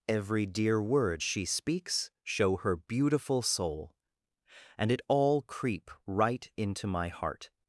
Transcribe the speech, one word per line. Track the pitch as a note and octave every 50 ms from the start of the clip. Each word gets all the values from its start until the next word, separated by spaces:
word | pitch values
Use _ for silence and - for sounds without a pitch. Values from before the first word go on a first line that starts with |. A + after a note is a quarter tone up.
| _
Every | - A2 G#2+ G2+ G2 A2 G#2+ G#2
dear | G2 F2 G#2 G#2+ A2 A2 A2
word | G#2 G#2+ C3 C#3+ B2 F#2 E2 E2
she | - - - G#2+ F#2
speaks | - - - _ C#3+ E3 F#3 _ - - - - - _ _ _
show | - - - G#2 F#2+ F#2+
her | F#2 - G#2 F2+
beautiful | E2+ _ - A2+ B2 C#3+ C#3+ D3 C#3 - - C3+ B2+
soul, | A#2 - - - A2 E2 D2+ D#2 D#2 - _ _ _ _ _ _ _ _ _ _ _ _ - - - - -
and | - G#2+ A2
it | B2 - -
all | - C#3 C#3 C#3 C#3+ D3 D3
creep | - - - - - B2+ G#2 D2+ _ - - _ _
right | - F#2+ G2+ G#2+ A#2 B2 B2+ - - _
into | - G#2+ G2+ G2 - -
my | G#2 F#2 F2 F2 E2+
heart. | - - - D#2+ C#2 _ - - _ _ _